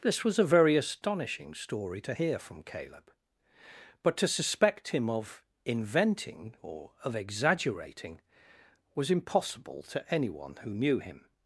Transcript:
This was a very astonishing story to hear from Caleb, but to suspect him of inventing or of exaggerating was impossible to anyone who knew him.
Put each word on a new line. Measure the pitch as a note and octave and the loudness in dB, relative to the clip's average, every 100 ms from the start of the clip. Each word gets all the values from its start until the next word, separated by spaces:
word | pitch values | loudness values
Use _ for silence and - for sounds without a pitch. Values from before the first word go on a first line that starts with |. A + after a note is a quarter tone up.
This | A#3 - | 0 0
was | A3+ G3+ | 0 4
a | |
very | F3 E3+ D#3+ D3+ | 6 8 8 6
astonishing | - - G#3 G3 C3+ - D2 | 2 -4 -4 -2 -4 -8 -10
story | - - A2 F#2+ F#2+ | -12 -6 -4 -4 -6
to | - | -6
hear | A#2+ E3 G#2 | -2 0 -2
from | - D#2+ | -6 -16
Caleb, | - F2+ - - _ _ _ _ _ _ - - - _ | -10 -10 -10 -16 _ _ _ _ _ _ -20 -20 -20 _
but | E3+ - | 0 2
to | F3+ | 0
suspect | - - - G#3 - - | 0 -4 4 4 4 -4
him | D3+ A2+ | -2 0
of | A2+ G#2+ - _ _ | -2 -6 -18 _ _
inventing | - A#2 G#2+ C#3 A3 G3+ - - G#2+ - | -4 -2 0 2 2 0 -6 -12 -16 -14
or | - D#2+ D2+ _ | -12 -12 -14 _
of | C3+ | -6
exaggerating | A2+ G2 G#2 D3+ F3+ C#3 F#2 D#2 - E2 D#2+ _ _ _ - - _ _ | -6 -6 2 2 2 0 -4 -10 -12 -14 -14 _ _ _ -20 -20 _ _
was | - C#3+ | -4 2
impossible | F3+ - G3 - A#2 - C#2+ | 0 2 0 0 -10 -12 -12
to | - C#3 - | -6 -8 -2
anyone | E3 A#2 D2+ C#2 C#2+ | 0 0 -4 -12 -10
who | A2 | -8
knew | G#2 C#3 B2 | 0 2 2
him. | F#2 C#2 _ _ | -2 -16 _ _